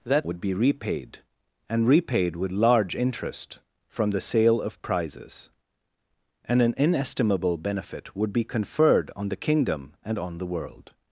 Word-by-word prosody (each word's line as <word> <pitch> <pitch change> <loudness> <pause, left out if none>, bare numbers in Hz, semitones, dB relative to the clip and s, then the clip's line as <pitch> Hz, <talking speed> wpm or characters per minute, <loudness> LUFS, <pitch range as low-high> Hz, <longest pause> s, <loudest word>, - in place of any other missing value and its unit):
That 140 +4 +1
would 85 -6 -6
be 95 -2 -2
repaid, 135 +8 -1 0.5
and 115 +1 +1
repaid 120 - +3
with 95 +1 -3
large 110 -1 +3
interest, 125 +1 -4 0.3
from 105 -1 -1
the 100 -2 -1
sale 115 +1 +4
of - - -7
prizes; - - -5 0.9
and 120 +1 +2
an 120 0 +3
inestimable 120 - +1
benefit 100 +2 -7
would 105 0 -1
be 115 -1 +1
conferred 125 +7 +2
on 100 0 -5
the 100 - -4
kingdom 80 - -1
and 110 0 -3
on 85 -1 -6
the 90 - -5
world. 90 -2 -8
110 Hz, 150 wpm, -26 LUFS, 95-125 Hz, 0.9 s, sale